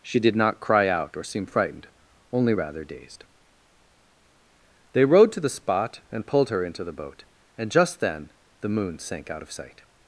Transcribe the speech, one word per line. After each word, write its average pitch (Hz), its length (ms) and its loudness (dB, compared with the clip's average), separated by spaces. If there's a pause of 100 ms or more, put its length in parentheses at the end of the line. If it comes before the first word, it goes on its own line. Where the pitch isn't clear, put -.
She - 180 -2
did 110 160 4
not 110 240 2
cry 104 280 4
out 82 280 -2
or 87 80 -8
seem 98 220 -8
frightened, 87 420 -4 (460)
only 123 200 2
rather 80 340 -4
dazed. 67 400 -18 (1700)
They 131 120 6
rowed 196 280 8
to 185 80 -6
the 143 80 0
spot - 520 -4 (100)
and 113 160 -8
pulled 139 220 2
her 95 160 -2
into 87 180 -10
the 85 100 -10
boat, 69 320 -14 (320)
and 110 140 -6
just 175 300 2
then 78 300 -6 (300)
the 107 80 -6
moon 101 300 -4
sank 78 300 -12
out 78 140 -10
of - 80 -18
sight. - 320 -16 (240)